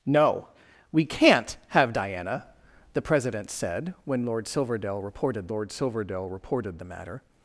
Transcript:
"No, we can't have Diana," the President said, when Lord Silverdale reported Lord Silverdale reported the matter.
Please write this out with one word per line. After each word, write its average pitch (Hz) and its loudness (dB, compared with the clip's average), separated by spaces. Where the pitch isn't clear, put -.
"No, 143 4
we 156 4
can't 196 4
have 131 6
Diana," 98 -4
the 143 0
President 117 0
said, 113 -4
when 127 -2
Lord 113 -2
Silverdale 110 -2
reported 101 -4
Lord 107 -4
Silverdale 101 -4
reported 95 -6
the 90 -14
matter. 90 -14